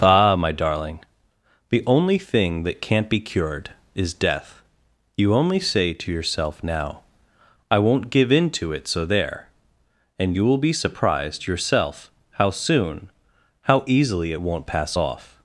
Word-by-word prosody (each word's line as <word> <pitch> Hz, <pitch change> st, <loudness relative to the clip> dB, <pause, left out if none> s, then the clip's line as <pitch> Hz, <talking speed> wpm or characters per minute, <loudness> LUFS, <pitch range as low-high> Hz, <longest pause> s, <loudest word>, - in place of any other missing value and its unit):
Ah, 95 Hz, +1 st, +8 dB
my 85 Hz, -3 st, 0 dB
darling, 75 Hz, 0 st, -3 dB, 0.7 s
the 120 Hz, 0 st, +2 dB
only 170 Hz, +10 st, +4 dB
thing 100 Hz, -, -1 dB
that 90 Hz, -, -5 dB
can't 110 Hz, -1 st, +1 dB
be 110 Hz, -1 st, +1 dB
cured 85 Hz, -9 st, -4 dB, 0.2 s
is 90 Hz, -3 st, -3 dB
death. -, -, -2 dB, 0.5 s
You 100 Hz, +1 st, +3 dB
only 175 Hz, +9 st, +3 dB
say 140 Hz, -, +1 dB
to 85 Hz, -, -8 dB
yourself 80 Hz, -2 st, -3 dB
now: 80 Hz, -3 st, -5 dB, 0.7 s
'I -, -, +5 dB
won't 120 Hz, +4 st, +2 dB
give 130 Hz, 0 st, +4 dB
in 165 Hz, +4 st, +5 dB
to 85 Hz, -, -4 dB
it 75 Hz, -, -8 dB
so 85 Hz, -3 st, -1 dB
there!' 100 Hz, +3 st, -2 dB, 0.7 s
and 90 Hz, -1 st, -1 dB
you 100 Hz, +4 st, +1 dB
will 130 Hz, +2 st, +5 dB
be 150 Hz, +4 st, +1 dB
surprised 75 Hz, -, -2 dB
yourself 90 Hz, -5 st, -1 dB, 0.2 s
how 100 Hz, -1 st, +2 dB
soon, 95 Hz, -, -1 dB, 0.5 s
how 135 Hz, 0 st, +4 dB
easily 115 Hz, -, +1 dB
it 80 Hz, -, -5 dB
won't 85 Hz, -2 st, -5 dB
pass -, -, -3 dB
off. -, -, -4 dB
95 Hz, 155 wpm, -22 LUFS, 80-125 Hz, 0.7 s, Ah